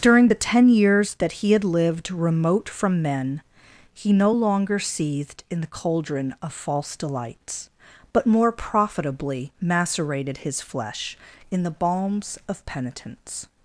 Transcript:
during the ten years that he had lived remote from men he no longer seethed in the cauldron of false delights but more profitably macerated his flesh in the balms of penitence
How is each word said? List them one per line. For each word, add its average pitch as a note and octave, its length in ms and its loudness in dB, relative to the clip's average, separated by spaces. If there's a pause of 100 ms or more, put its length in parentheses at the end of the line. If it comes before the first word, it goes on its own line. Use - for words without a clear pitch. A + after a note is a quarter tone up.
during A#3+ 280 8
the G#3+ 60 6
ten B3 360 4
years G3+ 480 4
that F3 140 -2
he G#3 220 2
had G#3+ 100 4
lived E3+ 480 0
remote E3 580 0
from - 320 0
men C#3 400 -2 (500)
he - 220 0
no G3+ 180 4
longer G3+ 480 0
seethed D3 720 -6
in E3+ 120 -4
the D3+ 40 -4
cauldron D3+ 760 -4
of D3 100 -8
false - 460 -6
delights C3 720 -8 (420)
but - 140 2
more A3+ 260 4
profitably C#3+ 1080 -4
macerated D3 760 -2
his - 220 -6
flesh - 560 -8 (340)
in F3+ 140 -2
the E3+ 60 -2
balms F#3+ 760 -2
of - 200 -8
penitence - 800 -10 (180)